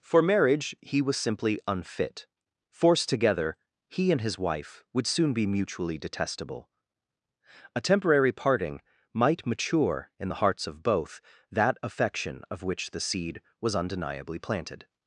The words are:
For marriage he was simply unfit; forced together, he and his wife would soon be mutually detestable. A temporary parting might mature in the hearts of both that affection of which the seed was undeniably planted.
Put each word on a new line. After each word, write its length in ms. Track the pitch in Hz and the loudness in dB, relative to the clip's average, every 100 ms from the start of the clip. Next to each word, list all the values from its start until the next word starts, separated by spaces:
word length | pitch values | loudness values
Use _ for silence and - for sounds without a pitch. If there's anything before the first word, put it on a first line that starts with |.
For 200 | - 165 | 4 4
marriage 540 | 165 208 135 151 143 - | 6 4 4 2 -2 -12
he 200 | - 143 | -2 0
was 140 | 135 | 0
simply 440 | 131 120 107 110 110 - | 0 -2 0 0 -2 -2
unfit; 600 | 92 82 - - - - _ _ _ _ | -4 -4 -4 -4 -4 -20 _ _ _ _
forced 380 | _ 170 170 - | _ 4 4 0
together, 480 | 120 110 85 80 - _ _ _ | 2 2 2 -2 -4 _ _ _
he 240 | - 185 | -2 0
and 100 | 147 | 2
his 160 | 110 95 | 0 -2
wife 460 | 90 78 - - _ | -2 -2 -6 -20 _
would 140 | 123 123 | -2 -2
soon 260 | - 160 | 0 2
be 140 | 113 101 | 2 0
mutually 500 | 98 95 - 85 80 | 0 -2 -4 -4 -4
detestable. 720 | 82 - 80 - 73 64 - _ _ _ _ _ _ _ _ - - | -8 -4 -6 -4 -10 -10 -14 _ _ _ _ _ _ _ _ -20 -8
A 60 | 120 | -6
temporary 500 | - 202 190 143 135 | 2 2 6 6 4
parting 500 | - 139 120 85 71 _ _ _ | 2 0 2 0 -6 _ _ _
might 320 | 110 127 170 | 2 2 2
mature 680 | 123 113 - 165 113 69 - _ | -2 -4 0 2 2 -2 -8 _
in 100 | 95 | -8
the 80 | 82 | 0
hearts 320 | 101 92 - | 0 0 -8
of 160 | 78 | -4
both 380 | 98 98 76 - _ _ _ | 0 0 -2 -12 _ _ _
that 260 | 110 113 - | 0 2 0
affection 600 | 113 - 117 - - 65 - | -8 -2 -2 -2 -8 -10 -12
of 120 | 92 | -8
which 280 | 92 90 - | -6 -6 -6
the 80 | 85 | -8
seed 420 | - 98 82 76 _ _ | -6 -4 -6 -10 _ _
was 160 | 113 98 | -2 -2
undeniably 640 | 90 92 76 71 71 82 | -2 -4 -6 -8 -8 -10
planted. 480 | - 101 - 60 - _ | -4 -6 -6 -16 -18 _